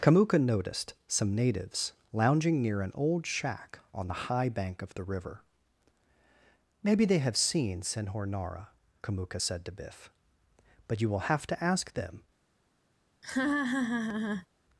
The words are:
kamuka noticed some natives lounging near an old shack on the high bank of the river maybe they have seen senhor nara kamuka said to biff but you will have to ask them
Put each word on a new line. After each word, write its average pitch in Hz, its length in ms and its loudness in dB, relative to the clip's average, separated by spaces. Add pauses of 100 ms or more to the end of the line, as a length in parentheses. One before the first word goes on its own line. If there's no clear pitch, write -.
kamuka 175 400 8
noticed 107 540 0 (120)
some 101 280 0
natives 107 580 0 (200)
lounging 147 480 4
near 104 180 0
an 95 140 -2
old 165 320 -2
shack - 540 -6 (120)
on 92 160 -6
the - 220 -6
high 127 180 2
bank 95 340 -4
of 98 120 -12
the 95 100 -8
river 92 400 -8 (1400)
maybe 208 220 4
they 190 140 4
have 131 180 2
seen 98 460 0
senhor 104 440 -4
nara 95 440 -6 (340)
kamuka 95 380 -4
said 104 260 -4
to - 60 -8
biff - 400 -14 (760)
but 110 140 -2
you 113 80 2
will 101 240 0
have 147 140 0
to - 180 -4
ask 185 300 0
them - 300 -8 (2500)